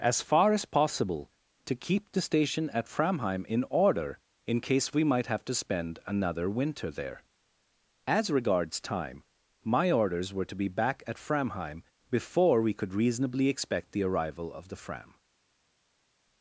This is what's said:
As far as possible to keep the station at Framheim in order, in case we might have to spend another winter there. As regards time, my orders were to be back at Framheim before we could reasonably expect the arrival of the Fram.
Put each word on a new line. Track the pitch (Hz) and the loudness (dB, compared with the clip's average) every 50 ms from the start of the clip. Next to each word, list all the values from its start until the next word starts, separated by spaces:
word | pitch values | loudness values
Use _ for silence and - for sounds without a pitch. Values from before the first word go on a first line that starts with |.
As | - 123 127 - | 2 2 0 0
far | - - 151 160 190 214 | 0 2 4 6 6 6
as | 214 202 - | 4 2 -2
possible | _ - 143 151 147 - - 117 92 85 76 73 _ _ _ _ _ _ _ _ | _ 2 2 2 2 2 -2 0 0 0 -4 -6 _ _ _ _ _ _ _ _
to | - 131 | -6 -6
keep | 123 - - 180 208 - _ | -6 0 0 0 0 0 _
the | - 190 | -4 -4
station | - - - 156 151 139 - 160 160 151 | -2 2 2 2 2 2 0 -2 -4 -2
at | - 117 113 | -2 -4 -4
Framheim | - - - 156 180 196 139 120 98 95 92 92 | -2 -2 0 0 0 0 0 0 -2 -2 -2 -2
in | - 110 120 127 - | 0 0 0 0 2
order, | 127 156 190 202 135 92 78 71 69 - _ _ _ _ _ | 2 4 4 4 4 2 -2 -4 -8 -10 _ _ _ _ _
in | - 117 120 | -2 -2 -2
case | - - 131 135 - - - | 0 0 0 0 0 0 0
we | 151 160 | 0 2
might | 151 131 123 120 | 2 2 2 0
have | - 117 107 - | -2 -4 -4 -2
to | - 127 | -4 -4
spend | - - - 101 87 85 82 82 - _ | -4 -2 -2 -2 -2 -2 -4 -8 -10 _
another | - 101 101 95 87 80 82 87 98 | -4 -2 0 0 0 0 0 -2 -2
winter | 104 120 139 156 147 - - 82 | -2 -2 -2 -4 -4 -6 -8 -6
there. | 73 - 71 67 60 - _ _ _ _ _ _ _ _ _ _ _ _ _ _ _ _ _ | -6 -6 -8 -8 -8 -12 _ _ _ _ _ _ _ _ _ _ _ _ _ _ _ _ _
As | 127 151 208 220 - | 0 2 2 2 2
regards | 151 135 120 110 95 87 85 80 - - | 0 2 4 4 4 2 2 0 -4 -10
time, | - - 110 92 78 67 64 71 - _ _ _ _ _ _ _ _ | -6 -4 -4 -4 -4 -6 -10 -16 -20 _ _ _ _ _ _ _ _
my | 110 117 135 180 185 | 0 2 2 4 4
orders | 160 120 107 95 87 87 92 95 98 | 4 4 2 2 0 -2 -4 -4 -4
were | 95 92 | -4 -4
to | - 98 | -4 -4
be | 92 101 | -4 -4
back | 95 92 110 110 123 135 - - | -2 0 0 0 0 -2 -4 -8
at | - 120 | -10 -10
Framheim | - - - 151 147 135 117 110 98 87 76 76 82 - _ _ _ _ _ | -10 -4 -4 -2 -2 -2 -2 -4 -6 -8 -8 -10 -12 -16 _ _ _ _ _
before | 127 113 - - - 175 185 175 131 113 113 | -2 -2 -2 0 2 4 6 6 6 4 4
we | 110 104 | 2 0
could | - 110 92 92 | -2 -4 -4 0
reasonably | 101 117 123 117 117 135 135 127 131 135 | 0 2 2 2 0 -2 -2 0 0 0
expect | 135 135 - - _ 98 90 - _ | 0 0 -2 -4 _ -4 -4 -4 _
the | - 104 | -2 -2
arrival | 98 92 92 85 80 78 73 82 85 82 | 0 2 0 0 -2 -2 -6 -8 -8 -8
of | - - 87 92 | -8 -12 -12 -12
the | 98 | -14
Fram. | - - - 80 58 - - - _ _ _ _ _ _ _ _ _ _ _ _ _ _ _ _ _ _ _ _ _ _ _ _ _ | -12 -10 -10 -12 -12 -12 -18 -20 _ _ _ _ _ _ _ _ _ _ _ _ _ _ _ _ _ _ _ _ _ _ _ _ _